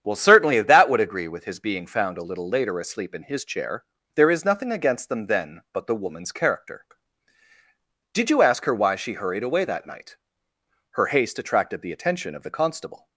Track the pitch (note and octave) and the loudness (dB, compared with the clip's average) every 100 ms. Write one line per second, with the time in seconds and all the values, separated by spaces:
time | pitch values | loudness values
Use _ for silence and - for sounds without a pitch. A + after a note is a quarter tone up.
0 | G#2 G#2 - G#3+ D#3 A#2+ G#2 D#3 D#3+ A#2+ | -6 0 8 8 8 2 8 8 8 4
1 | G2 F#2 E2 E2+ - F#2 A2 F#2 E2+ A2+ | 0 -2 -6 -8 -10 -8 -6 -6 -4 -4
2 | F#2+ F2 F2 F2+ F2+ B2+ A2+ F2 E2 - | -4 -4 -8 -8 -4 -2 -2 -4 -8 -10
3 | F#2+ E2+ D#2+ C#3 - - A#1+ A2+ _ _ | -10 -12 -10 -10 -8 -8 -6 -10 _ _
4 | _ - D3+ E3+ F#3+ G3+ B3+ G#3+ C#3+ A#2+ | _ 4 4 4 0 -2 -4 -2 0 -2
5 | - A#2 G2+ G2+ D#2 E2+ _ F#2+ F#2 A2+ | -4 -8 -2 -2 -4 -16 _ -10 -4 -4
6 | F#2+ D#2+ F2+ - D#3+ F2+ - - _ _ | -4 -8 -12 -2 -2 -2 -8 -20 _ _
7 | _ _ _ _ _ _ _ _ _ _ | _ _ _ _ _ _ _ _ _ _
8 | _ G3+ A#3 D4 D3 B2 - A2+ G2 G2 | _ -4 0 4 4 4 -2 0 0 0
9 | - G#2 G2 F#2+ B2 E3+ E3 F2+ D2+ C#2+ | -6 -6 -6 -4 -2 -2 -2 -6 -10 -18
10 | - - _ _ _ _ _ _ _ - | -20 -20 _ _ _ _ _ _ _ -2
11 | G2+ C#3 A2+ - - A2 F#2 F#2 F2+ D#2 | 0 2 0 -6 0 0 0 -8 -10 -6
12 | F3 F3 F2 D2 - - D#2+ - D#2 - | -4 -4 -8 -10 -12 -4 -4 -4 -14 -16
13 | _ | _